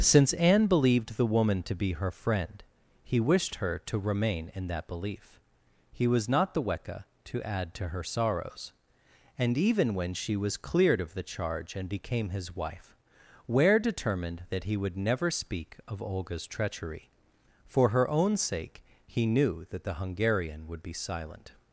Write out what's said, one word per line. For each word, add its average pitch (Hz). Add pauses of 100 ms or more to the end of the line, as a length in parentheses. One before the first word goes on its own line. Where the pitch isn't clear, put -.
Since 143
Anne 190
believed 127
the 123
woman 107
to 98
be 92
her 87
friend, - (400)
he 127
wished 147
her 87
to 110
remain 98
in 92
that 85
belief. 92 (540)
He 123
was 117
not 147
the 160
weka 95 (220)
to -
add 92
to 92
her 87
sorrows. - (640)
And 123
even 190
when 90
she 110
was 101
cleared 170
of 82
the 95
charge 82
and 92
became 101
his 87
wife - (500)
Ware 151
determined 92
that 95
he 107
would 98
never 123
speak - (100)
of 98
Olga's 95
treachery. - (560)
For 123
her 127
own 185
sake - (240)
he 117
knew 110
that 87
the 90
Hungarian 90
would 82
be 82
silent. - (180)